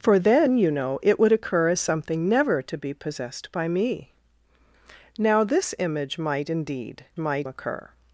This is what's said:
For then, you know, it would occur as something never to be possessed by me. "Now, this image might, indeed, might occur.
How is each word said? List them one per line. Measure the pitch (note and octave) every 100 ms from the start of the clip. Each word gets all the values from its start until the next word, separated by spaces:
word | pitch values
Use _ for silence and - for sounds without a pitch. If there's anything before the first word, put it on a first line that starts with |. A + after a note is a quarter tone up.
For | - G3
then, | F#3+ C4 D4 B3+
you | F3
know, | D3 C3 C3+
it | G3+ -
would | A3
occur | A3 - F3 E3
as | F3
something | - D#3+ - D#3+ F3
never | A#3+ D4 D3+
to | - D3+
be | C#3
possessed | C#3 D#3 D3 A#2+ - -
by | F#3 E3
me. | F3 A#3+ G3 - _ _ _ _ _ _ _ - - _ -
"Now, | G#3+ G#3+
this | G#3 D#4 - -
image | F3+ D3+ C#3 -
might, | D#3+ C#3+ D3
indeed, | E3 D3 C3+ A2 - - -
might | D#3 C#3+
occur. | C#3 - A#2 - - _ _